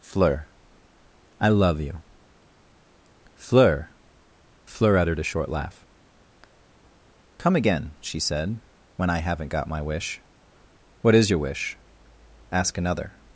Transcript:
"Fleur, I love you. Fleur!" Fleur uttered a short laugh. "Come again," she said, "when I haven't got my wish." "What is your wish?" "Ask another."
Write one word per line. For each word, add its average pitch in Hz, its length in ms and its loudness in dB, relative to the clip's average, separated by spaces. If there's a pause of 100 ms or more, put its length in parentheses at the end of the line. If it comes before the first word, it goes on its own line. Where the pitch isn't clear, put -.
"Fleur, 76 460 0 (920)
I 107 100 4
love 95 300 2
you. 76 220 -10 (1300)
Fleur!" 107 560 2 (760)
Fleur 104 320 2
uttered 82 220 0
a 78 40 -4
short 78 260 -4
laugh. 76 360 -8 (1500)
"Come 180 180 0
again," 92 460 0
she - 180 -10
said, 82 400 -4 (380)
"when 90 120 0
I 85 100 -2
haven't 80 300 -4
got 73 200 -4
my 78 120 -6
wish." 76 400 -8 (800)
"What 113 140 6
is 110 140 6
your 90 100 2
wish?" - 380 -8 (760)
"Ask 90 260 -2
another." 87 360 -4 (220)